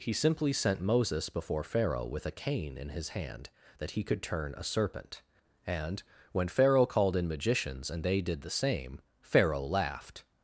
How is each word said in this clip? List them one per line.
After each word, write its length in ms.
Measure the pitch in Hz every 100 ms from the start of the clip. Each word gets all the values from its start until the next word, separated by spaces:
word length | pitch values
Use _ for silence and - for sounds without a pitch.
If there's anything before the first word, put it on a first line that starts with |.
He 120 | -
simply 380 | 107 160 160 147
sent 300 | 135 104 95
Moses 480 | 95 120 117 78 -
before 340 | - - 78
Pharaoh 440 | 73 117 104 62 60
with 180 | 67
a 60 | -
cane 440 | - - 139 76
in 140 | 65 76
his 200 | 76 78
hand 420 | 101 71 55 - _ - -
that 140 | 76
he 120 | 107
could 200 | 104 104
turn 320 | - 85 73 -
a 60 |
serpent; 580 | - 110 104 - - - _ _ _ _ -
and, 340 | 85 78 98 - - _
when 160 | 92 90
Pharaoh 400 | - 135 135 123
called 280 | 110 98
in 120 | 90 87
magicians 640 | 76 107 127 - 65 -
and 120 | 85
they 200 | 87 98
did 180 | 90 80
the 100 | 85
same, 520 | - 139 87 64 69 _ _
Pharaoh 440 | - 143 87 71 69
laughed. 580 | 95 80 65 - - _ _